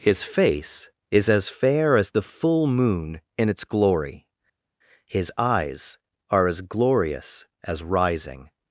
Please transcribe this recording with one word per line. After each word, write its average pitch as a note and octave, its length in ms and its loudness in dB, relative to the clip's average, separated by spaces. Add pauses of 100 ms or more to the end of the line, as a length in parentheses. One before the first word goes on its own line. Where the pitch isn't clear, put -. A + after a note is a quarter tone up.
His G2+ 220 2
face - 640 -2 (220)
is G#2 180 4
as G#2 180 2
fair D3 480 0
as G2+ 140 2
the G#2 140 -2
full D#3+ 420 0
moon G2 560 0 (160)
in A2 120 0
its G2+ 140 -4
glory. F#2 640 0 (800)
His F#2 320 -4
eyes E2+ 600 -2 (320)
are F#2 180 4
as F2 140 -2
glorious G2+ 840 -2 (200)
as E2 180 -6
rising. E2 680 -2 (180)